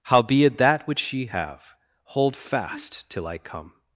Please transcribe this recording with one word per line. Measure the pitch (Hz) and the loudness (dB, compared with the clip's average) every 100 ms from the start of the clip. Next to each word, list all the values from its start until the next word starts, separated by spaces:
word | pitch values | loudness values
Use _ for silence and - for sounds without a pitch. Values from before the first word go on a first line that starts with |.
Howbeit | - 127 117 135 143 113 | 6 4 6 4 4 6
that | 131 151 - | 4 4 -2
which | 143 - | -6 -4
ye | 131 120 | -6 -6
have, | 95 78 67 - _ _ _ | -6 -6 -10 -20 _ _ _
hold | _ 135 139 | _ 0 0
fast | 127 - 131 90 294 - - - | 0 -6 -6 -4 -10 -10 -12 -10
till | 98 82 | -8 -8
I | 85 | -10
come. | - 82 85 _ _ | -12 -14 -14 _ _